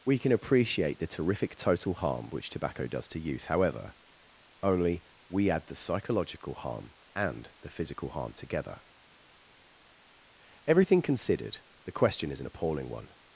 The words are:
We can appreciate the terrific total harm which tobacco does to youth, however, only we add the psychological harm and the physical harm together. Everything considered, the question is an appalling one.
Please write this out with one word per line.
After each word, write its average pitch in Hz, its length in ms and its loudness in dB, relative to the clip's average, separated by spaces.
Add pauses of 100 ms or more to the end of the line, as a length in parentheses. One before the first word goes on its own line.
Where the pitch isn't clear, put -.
We 135 140 4
can 131 140 2
appreciate 113 680 4
the 82 80 -2
terrific 90 480 -2
total 92 380 2
harm 64 380 -2
which - 180 -8
tobacco - 380 -4
does 62 220 -6
to 82 100 -6
youth, 80 280 -6
however, 82 500 0 (680)
only 87 400 2 (260)
we 95 220 2
add 80 160 -2
the 69 80 -12
psychological 87 800 -4
harm 58 380 -10 (220)
and 65 340 -4 (140)
the 82 60 -12
physical - 420 -8
harm 62 220 -6
together. 65 500 -8 (1800)
Everything 180 340 8
considered, 90 580 0 (260)
the 95 60 -8
question - 400 2
is 67 100 -8
an 67 60 -8
appalling 69 440 -2
one. 57 200 -10 (280)